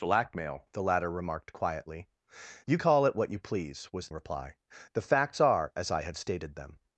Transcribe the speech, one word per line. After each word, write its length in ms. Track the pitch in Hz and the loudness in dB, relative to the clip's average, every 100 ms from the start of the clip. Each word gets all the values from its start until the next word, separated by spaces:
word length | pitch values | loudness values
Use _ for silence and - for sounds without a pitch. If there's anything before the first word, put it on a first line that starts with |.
"Blackmail," 640 | 87 104 123 87 78 69 _ | 4 2 2 -4 -6 -8 _
the 80 | 104 | -4
latter 300 | 95 90 87 | 2 2 2
remarked 420 | 87 87 78 - | -4 -4 -6 -10
quietly. 540 | - 90 78 - 80 92 _ _ - - - | -4 -4 -4 -10 -14 -14 _ _ -20 -20 -14
"You 140 | - 170 | -2 2
call 280 | 165 147 | 4 6
it 100 | 139 107 | 4 2
what 140 | 110 | -2
you 80 | 98 | -4
please," 500 | - 104 78 69 - | -4 -4 -4 -8 -10
was 180 | 92 - | -10 -8
reply. 420 | 78 - 73 67 - _ - - | -12 -6 -8 -8 -16 _ -20 -6
"The 100 | - | -6
facts 380 | - 139 143 - | 2 2 2 4
are 320 | 147 98 76 - | 4 4 0 -4
as 140 | 92 | -2
I 120 | 82 | -2
have 140 | 80 78 | -2 -6
stated 380 | - 90 80 | -4 -4 -4
them." 240 | 73 71 78 _ | -10 -14 -18 _